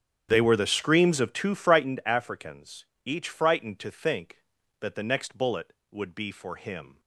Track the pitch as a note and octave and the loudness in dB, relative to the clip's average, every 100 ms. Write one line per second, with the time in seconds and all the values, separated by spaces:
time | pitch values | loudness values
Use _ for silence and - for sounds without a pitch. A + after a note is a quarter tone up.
0 | _ _ _ A2+ A#2 A2 G2 - - D#3+ | _ _ _ 4 6 4 2 -2 2 4
1 | F3+ D3 A#2 - G3+ G3 - D#3+ C3 C3 | 4 2 -2 -2 -4 0 4 4 4 -6
2 | A2 A#2+ - G2 E2 C#2+ D2+ - _ _ | -2 -2 -4 -12 -12 -16 -18 -20 _ _
3 | A#2+ D#3+ - - D#3+ E3 A2+ G2 G#2+ - | -10 -8 -10 0 2 2 -2 -10 -12 -6
4 | D#3+ A#2 E2+ - _ _ _ _ G#2 - | -4 -4 -8 -20 _ _ _ _ -10 -6
5 | A2 C3+ - G2 B2+ F#2+ - _ _ G#2 | -4 -4 -6 -4 -2 -2 -8 _ _ -10
6 | F#2+ E2+ G#2 - F#2 E2+ G#2+ F2+ C#2+ C#2+ | -8 -6 -10 -8 -12 -10 -10 -10 -12 _